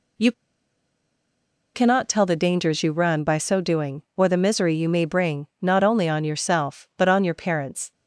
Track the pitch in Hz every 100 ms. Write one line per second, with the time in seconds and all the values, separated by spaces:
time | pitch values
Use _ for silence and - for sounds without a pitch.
0 | _ _ 226 - _ _ _ _ _ _
1 | _ _ _ _ _ _ _ - 240 254
2 | - 220 185 165 180 180 170 151 160 156
3 | 175 156 151 156 - 190 180 160 143 139
4 | _ - 190 180 185 220 175 156 165 175
5 | 160 180 175 147 147 _ 180 190 196 226
6 | 165 156 151 151 - 170 139 - - -
7 | 185 190 185 160 190 160 135 - - _